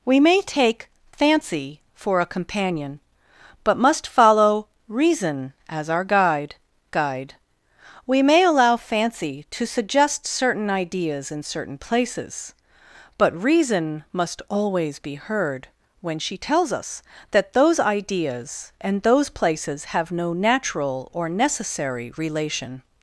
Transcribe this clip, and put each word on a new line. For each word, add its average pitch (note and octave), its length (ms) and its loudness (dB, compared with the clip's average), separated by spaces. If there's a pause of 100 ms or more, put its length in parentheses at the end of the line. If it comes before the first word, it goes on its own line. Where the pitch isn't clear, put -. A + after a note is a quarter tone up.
We C4 160 4
may E4+ 220 6
take A#3+ 480 0 (220)
Fancy F3 680 0 (140)
for F#3+ 260 0
a F3 60 2
companion, E3+ 760 -6 (640)
but G#3 140 2
must C4+ 300 2
follow G#3+ 600 6 (200)
Reason G3+ 680 -2 (160)
as D#3 220 -6
our E3+ 120 0
guide F3+ 520 2 (340)
guide. C#3 460 -4 (720)
We C4+ 160 4
may D4+ 180 6
allow C4 360 4
Fancy G#3+ 760 -4
to A#3 160 -4
suggest C#4 580 0
certain G#3+ 460 -2
ideas E3+ 580 -4
in D3+ 140 -8
certain C#3 340 -8
places; - 800 -4 (640)
but F3 240 2
Reason G#3 680 0
must F3 380 -4
always F#3+ 480 -2
be C#3 160 -10
heard, C#3+ 540 -6 (320)
when D#3+ 180 -6
she F3 180 -8
tells C#4+ 380 -2
us, - 300 -10 (260)
that G3 240 2
those D4 260 4
ideas F3 920 -4 (100)
and G3 220 -2
those C4+ 260 4
places D#3 540 -4 (100)
have E3+ 180 -2
no F3 220 -2
natural F3 800 -2
or E3+ 160 -4
necessary D#3+ 840 -4
relation. D3+ 680 -6 (200)